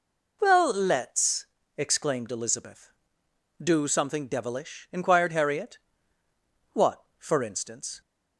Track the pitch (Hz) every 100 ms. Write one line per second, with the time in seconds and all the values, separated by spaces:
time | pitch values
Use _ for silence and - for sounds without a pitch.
0 | _ _ _ _ 403 359 330 202 190 139
1 | 117 - - - - _ _ - 143 -
2 | 151 127 113 117 117 113 104 98 - _
3 | _ _ _ _ _ _ 156 160 143 -
4 | 143 151 131 131 117 123 160 - - 180
5 | 180 175 175 160 147 147 220 - _ _
6 | _ _ _ _ _ _ _ - 156 -
7 | _ _ - 151 113 95 - 117 - -
8 | _ _ _